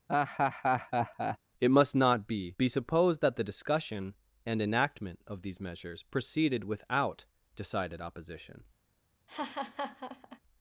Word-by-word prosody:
It 125 - +5
must 140 +1 +7
not 125 -5 +5
be 100 -6 -4
be 125 +7 +2
supposed 160 +6 +3
that 125 - +4
the - - -1
discussion 110 -11 -3 0.3
and 115 -1 -1
enactment 105 - 0
of 100 -4 -10
these 95 -1 -9
measures 85 -2 -10
proceeded 135 -3 0
without 110 +7 -2 0.3
decided - - -5
opposition. - - -13
120 Hz, 100 wpm, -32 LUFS, 100-140 Hz, 0.3 s, must